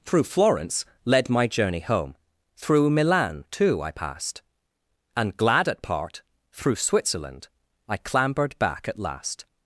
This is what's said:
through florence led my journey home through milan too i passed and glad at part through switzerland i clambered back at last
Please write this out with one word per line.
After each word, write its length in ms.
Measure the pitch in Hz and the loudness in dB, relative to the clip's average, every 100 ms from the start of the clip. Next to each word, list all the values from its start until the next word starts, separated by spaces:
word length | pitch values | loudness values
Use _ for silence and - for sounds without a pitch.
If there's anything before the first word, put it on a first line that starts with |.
through 180 | - 175 | 2 2
florence 600 | 120 - 214 87 85 - - _ | 2 4 4 4 -2 -6 -6 _
led 240 | 120 131 127 | 2 2 4
my 180 | 120 120 | 2 2
journey 320 | - 101 85 | 2 0 0
home 360 | - 107 71 - _ _ _ | -2 -2 -2 -12 _ _ _
through 340 | - - 151 147 | -10 2 4 4
milan 560 | 151 156 185 104 76 - | 4 2 2 0 -6 -14
too 300 | - 202 92 | 0 0 0
i 100 | 76 | -4
passed 500 | - 76 69 - - _ _ _ _ _ _ _ | -8 -10 -8 -10 -10 _ _ _ _ _ _ _
and 220 | - 107 - | -4 -4 0
glad 300 | 113 135 170 | 2 4 0
at 140 | - | -4
part 400 | - 80 82 - _ _ _ | -6 -6 -6 -12 _ _ _
through 240 | - 143 | -4 -2
switzerland 720 | 113 - 208 - 92 71 65 - _ _ _ - | 0 0 0 0 -4 -8 -14 -20 _ _ _ -8
i 100 | 104 | -8
clambered 600 | - 131 135 139 143 - | 0 0 2 0 -2 0
back 280 | 101 67 - | -2 -2 -8
at 120 | - | -6
last 460 | 90 67 - - - _ | -6 -6 -10 -10 -16 _